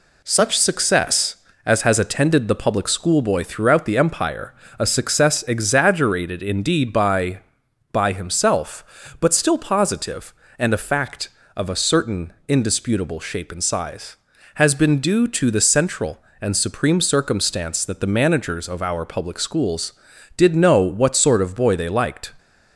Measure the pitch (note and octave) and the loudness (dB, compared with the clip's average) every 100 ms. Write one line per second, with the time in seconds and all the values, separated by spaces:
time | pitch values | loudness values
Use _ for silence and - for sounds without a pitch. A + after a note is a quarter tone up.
0 | _ _ - - A3+ - - - - F3 | _ _ -2 2 2 2 0 0 0 0
1 | - - - - _ _ - A2 A#2+ A2 | 2 -2 -2 -8 _ _ 0 2 4 2
2 | G2+ - D3 D#3+ G#2+ B2+ B2+ A#2 - - | 0 0 2 2 2 0 0 -2 -4 -2
3 | E3+ D#3 A2 F#2 E2 - A2+ D#3 - G#2+ | 2 2 2 -2 -2 -2 2 2 2 0
4 | D#3+ - D#2+ A#1+ - _ - - A2 - | 0 0 -6 -6 -12 _ -20 -4 -2 -2
5 | - - D3+ - - A#2 G#2 C3+ F3+ F3+ | -2 2 2 2 -4 -4 0 2 2 2
6 | B2+ F2+ F2 F2 G2 G2 A#2 F3 C3 G#2+ | 0 0 -4 -6 -2 -2 0 0 0 2
7 | G2+ F#2+ F2+ F#2+ _ _ _ _ _ A2+ | 2 2 -2 -6 _ _ _ _ _ -2
8 | G2+ F#2+ F2+ - A3 B2 D2 - - - | 0 -2 -6 0 2 0 -2 -14 -20 -20
9 | - - E3 - - D#4+ - G3 G3 - | -20 -2 0 2 0 0 0 0 0 -2
10 | - G2 - _ _ - A#2+ G#2+ - C#3+ | -8 -10 -14 _ _ -4 0 0 0 -2
11 | C3 - - _ _ - F#2+ F#2 - D#3+ | -2 -8 -14 _ _ -8 -4 -2 2 2
12 | A#2 F#2+ E2 _ - C#3 A2 - - G#2+ | 0 -6 -6 _ 0 0 2 -2 -2 -2
13 | E2+ D#2+ - F#2+ E2 E2+ - G2 D#2+ F2 | -2 -8 -8 -8 -8 -6 -4 -4 -6 -12
14 | - - _ _ - - D3 C#3 D#3 C#3+ | -18 -20 _ _ -18 2 2 4 2 4
15 | C#3+ G#3+ A#3+ - B2+ G#2+ - D3 F3 - | 2 0 0 0 0 2 2 2 0 -4
16 | E2 D2 _ _ G2+ G2+ G2+ - C#3+ F3 | -6 -8 _ _ -4 -2 -4 0 2 2
17 | - C#3 C#3 G#2+ - G2 E2 - - F#2+ | 2 0 0 -2 -2 -4 -6 -6 -6 -4
18 | F#2+ G#2+ D3 D#3+ - E2+ E2+ F2 F2+ E2+ | 0 2 2 0 -2 -8 -8 -6 -4 -4
19 | D#2+ - E2+ - - D#3+ A2 E2 - _ | -6 -6 -8 -8 -4 -2 -2 -2 -6 _
20 | - - - - F3+ D#3+ F3+ A#2+ F#2 G2 | -20 -20 -18 2 2 6 6 6 4 2
21 | C3 - D3 A2 F#2 G2+ B2 F2+ E2+ G#2+ | 2 4 4 4 2 0 0 2 0 -2
22 | G2+ - - - _ _ _ | -2 -6 -18 -18 _ _ _